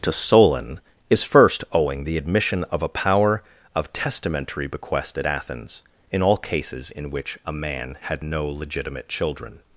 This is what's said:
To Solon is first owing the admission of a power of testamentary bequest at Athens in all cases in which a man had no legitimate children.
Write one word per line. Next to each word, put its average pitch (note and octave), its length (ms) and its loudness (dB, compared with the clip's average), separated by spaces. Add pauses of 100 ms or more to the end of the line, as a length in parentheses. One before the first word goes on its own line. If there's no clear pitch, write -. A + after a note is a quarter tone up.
To - 80 0
Solon C#2+ 680 4 (320)
is A2 120 4
first - 480 6
owing C#2 340 0
the D#2+ 120 -2
admission F2 540 0
of E2 100 -2
a D#2+ 80 -2
power G#2 540 2 (320)
of - 180 -2
testamentary D2+ 720 -4
bequest - 520 -4
at D2+ 80 -2
Athens C#2 560 -6 (280)
in F#2+ 120 0
all G2+ 140 6
cases - 520 -6
in D2 220 -10
which C#2 340 -6
a D#2+ 80 -6
man C#2+ 500 -8
had D#2 220 -6
no D#2 240 -2
legitimate D2 640 -6
children. C#2+ 500 -6 (180)